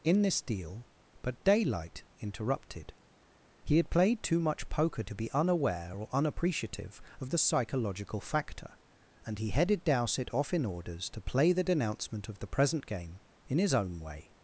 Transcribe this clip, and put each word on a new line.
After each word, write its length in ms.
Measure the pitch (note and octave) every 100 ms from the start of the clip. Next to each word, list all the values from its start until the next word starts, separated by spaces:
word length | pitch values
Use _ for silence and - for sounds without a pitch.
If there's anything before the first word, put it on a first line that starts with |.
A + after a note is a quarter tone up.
In 180 | D#3 G3+
this 200 | G3+ -
deal" 460 | - G2+ E2 G2+ - _ _ -
But 220 | B2+ B2
Daylight 600 | - G#3+ F#3 F#2 D#2+ - - _
interrupted. 760 | G#2 - A2 C3+ - E2+ - - _ _ _ _ _ _
He 140 | - D3+
had 140 | D#3+
played 320 | E3 F#3+ B3
too 160 | - E3
much 300 | D#3+ - -
poker 340 | - D#3+ -
to 120 | G2+
be 160 | G#2 A2+
unaware 640 | C#3+ F3 F3 C3 E2+ F2
or 140 | F#2+ G#2+
unappreciative 880 | C3 D3+ - F3+ - A2 - F#2+ - - -
of 100 | C3
the 80 | E3
psychological 840 | - D3+ A#2 C3+ G#2+ F#2+ G2+ G#2
factor, 580 | - D3+ - - - - _ _ _ - -
and 120 | G#2
he 120 | A2
headed 340 | A2+ F3 G3+
Dowsett 500 | - B2+ A#2+ - B2+
off 200 | B2 C#3+
in 100 | F3
orders 460 | A#2 F2 F2 E2+ -
to 100 | -
play 320 | - B2+ E3
the 120 | F3+
denouncement 640 | F3+ E3+ A2 G#2+ - G#2+ G2+
of 100 | G2+
the 80 | -
present 380 | - C#3 D#3 -
game 340 | F#2+ E2+ F2 - _ -
in 100 | C#3+
his 160 | G3
own 260 | C3 F#2+ E2+
way. 340 | D#2 D2 - -